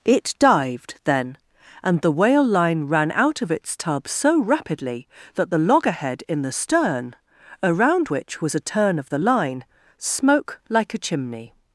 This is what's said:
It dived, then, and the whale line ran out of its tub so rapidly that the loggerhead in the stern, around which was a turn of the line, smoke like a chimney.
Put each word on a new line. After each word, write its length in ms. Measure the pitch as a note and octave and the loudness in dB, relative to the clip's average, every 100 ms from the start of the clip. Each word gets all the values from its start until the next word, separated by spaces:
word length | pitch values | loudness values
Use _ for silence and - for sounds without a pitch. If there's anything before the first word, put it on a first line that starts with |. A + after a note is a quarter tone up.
It 320 | - - - - | 4 2 0 2
dived, 600 | C#4 F#3 C3 B2 - - | 4 4 0 -8 -12 -6
then, 340 | - C#3 B2+ C3+ _ _ - - | -2 0 -2 -12 _ _ -20 -6
and 180 | F#3 E3+ | -2 2
the 100 | E3+ | 2
whale 320 | D3 G#3+ C#4+ | 2 4 4
line 420 | C4 F#3+ E3+ D#3+ | 4 2 2 0
ran 260 | C#3+ D#3 D3+ | 0 0 0
out 300 | - C#4 D4+ | 0 0 -2
of 100 | F#3 | -4
its 240 | D#3+ - | -4 -6
tub 320 | - E3 C#3+ - | -8 -4 -4 -6
so 320 | - C#4+ E4 | 0 2 2
rapidly 680 | G#3 A3 - D#3 C3 A#2+ - - - | 2 -2 -2 -6 -6 -8 -12 -20 -10
that 160 | - F3 | -6 0
the 80 | E3 | 0
loggerhead 680 | D#3+ E4 E3 E3 C#3 B2 - | 4 4 2 -2 -6 -6 -6
in 140 | D#3 | -4
the 100 | C3+ | -4
stern, 640 | - - E4 B3+ B2+ B2 A#2 _ _ - - | -6 0 0 2 -2 -6 -14 _ _ -20 -4
around 460 | F#3+ E3+ B3 F4+ D#4 | 0 2 2 2 0
which 360 | C#3+ - - | -4 -6 -6
was 120 | D#3 | -4
a 60 | D#3+ | -4
turn 400 | - G#3+ G#3 E3 | -4 0 0 0
of 100 | C3+ | -2
the 80 | C#3+ | -2
line, 480 | G3+ B3+ D3 B2+ - _ _ _ | 2 2 0 -6 -14 _ _ _
smoke 600 | - - C4+ C#4+ - - _ | -6 0 2 2 0 -16 _
like 260 | A3+ G#3+ | 0 0
a 40 | G#3+ | -8
chimney. 580 | - D#3 B2+ A2+ A2+ _ _ | -4 -4 -4 -10 -14 _ _